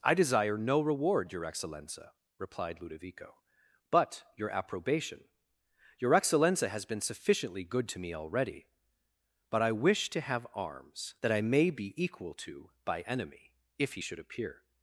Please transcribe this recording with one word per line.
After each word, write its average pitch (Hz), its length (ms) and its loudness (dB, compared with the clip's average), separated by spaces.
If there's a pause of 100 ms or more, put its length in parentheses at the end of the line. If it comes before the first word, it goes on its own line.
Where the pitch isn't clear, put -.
"I 151 100 6
desire 120 440 4
no 131 240 2
reward, 147 500 0
your 87 140 -6
Excellenza," 78 680 -10 (260)
replied 85 420 -8
Ludovico, 85 600 -12 (500)
"but - 320 4 (120)
your 107 140 -4
approbation. 98 760 -2 (760)
Your 127 160 6
Excellenza 170 540 4
has 104 160 -6
been 107 160 -4
sufficiently 107 640 0
good 117 260 0
to - 100 -8
me 87 120 -4
already; 80 540 -2 (840)
but 110 100 2
I 113 100 4
wish 135 380 2
to 165 120 -4
have 120 340 -4
arms, 73 680 -8
that 113 100 2
I 107 100 2
may 135 280 4
be 107 240 -6 (100)
equal 90 300 -6 (120)
to 71 260 -14 (120)
by 85 180 -2
enemy, 104 560 -8 (200)
if 143 160 0
he 95 80 -10
should - 200 -8
appear." - 440 -10 (200)